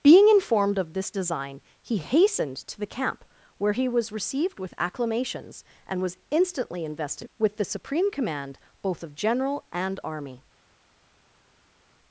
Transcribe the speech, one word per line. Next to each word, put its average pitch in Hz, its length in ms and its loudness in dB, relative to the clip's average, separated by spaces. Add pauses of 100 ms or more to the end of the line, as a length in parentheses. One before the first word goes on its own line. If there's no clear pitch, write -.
Being 370 260 10
informed 202 500 4
of 160 140 -4
this 185 180 -4
design, 147 500 -4 (220)
he 220 160 -4
hastened 175 580 2 (120)
to - 120 -14
the 208 60 -4
camp; - 380 -6 (340)
where 208 160 0
he 254 140 0
was 233 240 0
received 269 480 -4
with - 180 -8
acclamations, 226 880 -4 (240)
and 185 160 -4
was 180 140 -4 (120)
instantly 285 560 -2
invested 151 420 -8 (120)
with 214 180 0
the 202 80 0
supreme 370 460 -2
command 147 480 -4 (240)
both 185 180 -2
of 151 140 -12
general 254 560 -2
and 190 320 -4
army. 143 400 -8 (1700)